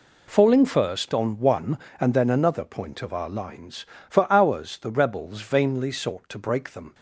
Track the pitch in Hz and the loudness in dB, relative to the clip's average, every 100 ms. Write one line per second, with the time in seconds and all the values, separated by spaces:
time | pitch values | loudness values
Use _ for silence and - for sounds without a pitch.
0 | _ _ - - 214 254 269 151 95 95 | _ _ -2 4 6 6 4 2 0 -4
1 | - 123 113 107 131 98 90 113 - - | -4 -2 -2 0 2 2 -2 -6 -8 -2
2 | 127 123 123 127 165 135 - - 90 69 | 0 2 2 2 0 -2 -10 -10 -10 -10
3 | 92 90 82 104 92 76 85 - - - | -10 -8 -6 -8 -10 -14 -18 -18 -18 -20
4 | - - 185 202 185 87 78 - 123 117 | 0 0 4 4 4 0 -8 -10 -6 0
5 | 135 95 80 107 - 139 139 131 135 131 | 0 -2 -10 -14 0 2 2 -2 -6 -6
6 | - - _ 104 107 127 131 - 80 _ | -8 -8 _ -10 -4 -4 -4 -16 -18 _